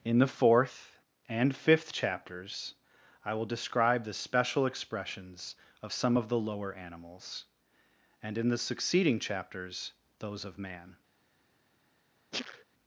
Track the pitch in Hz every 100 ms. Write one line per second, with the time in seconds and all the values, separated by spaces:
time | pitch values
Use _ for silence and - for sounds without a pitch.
0 | 117 117 131 - 120 117 131 - - _
1 | _ _ - 113 131 131 - 160 - -
2 | 107 92 - 90 98 - - - _ _
3 | _ _ 107 110 113 117 - 123 117 123
4 | 107 98 - 127 123 143 131 - - 104
5 | 95 - 92 90 - - _ _ 107 -
6 | 127 120 110 120 107 104 98 92 90 85
7 | 85 90 - - - _ _ _ _ _
8 | _ _ 107 107 117 120 - 120 - 180
9 | 175 110 - 98 - 95 92 90 - _
10 | _ _ 107 101 98 90 95 90 87 92
11 | _ _ _ _ _ _ _ _ _ _
12 | _ _ _ - - - _ _